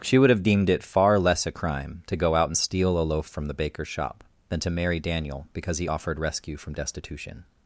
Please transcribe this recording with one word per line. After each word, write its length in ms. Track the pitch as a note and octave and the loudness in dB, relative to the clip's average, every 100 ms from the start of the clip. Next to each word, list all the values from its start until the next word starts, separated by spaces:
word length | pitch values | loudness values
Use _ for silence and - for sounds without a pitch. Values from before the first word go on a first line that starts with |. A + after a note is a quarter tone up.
She 140 | - B2+ | 4 6
would 140 | C3+ | 6
have 120 | A2+ | 6
deemed 260 | G2 G2+ F#2+ | 4 4 4
it 140 | F2+ | 2
far 360 | - F#2+ G2 G#2 | 2 4 6 6
less 260 | F2+ E2+ | 4 2
a 60 | E2 | -2
crime 500 | - E2+ C#2 C#2+ E2+ - | -4 -4 -4 -6 -12 -8
to 80 | |
go 200 | E2+ E2+ | -2 2
out 140 | D#2+ D#2 | 2 2
and 80 | D#2+ | -2
steal 420 | - F#2 F#2 F2 | -2 0 2 2
a 60 | |
loaf 220 | D#2+ D#2 - | 0 -2 -4
from 220 | - D2 | -8 -8
the 60 | |
baker's 340 | C#2+ D2+ - D2+ | -4 -6 -4 -10
shop 360 | - C2 - - _ _ | -6 -8 -8 -20 _ _
than 120 | E2+ | -4
to 100 | F#2 | -4
marry 280 | E2+ F2 E2+ | -2 -2 -2
Daniel 520 | E2+ E2 D2+ C#2 D2+ | -2 -4 -4 -10 -10
because 260 | D#2+ F2 E2+ | -10 -6 -4
he 100 | F2 | -4
offered 320 | D#2 - D2+ | -4 -4 -4
rescue 380 | D#2 - - D2 | -4 -6 -10 -12
from 180 | - | -10
destitution. 720 | D2 C#2+ - - D2 - - - _ | -8 -8 -10 -12 -14 -12 -16 -20 _